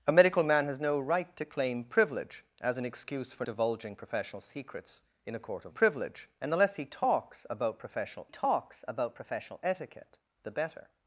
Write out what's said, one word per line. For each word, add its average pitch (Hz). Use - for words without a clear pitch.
A 147
medical 180
man 151
has 139
no 147
right 165
to 151
claim 127
privilege 123
as 123
an 123
excuse 127
for 123
divulging 110
professional -
secrets -
in 113
a 113
court 98
of -
privilege, 151
and 147
the 170
less 190
he 143
talks -
about 113
professional -
talks -
about 117
professional -
etiquette -
the 104
better. 160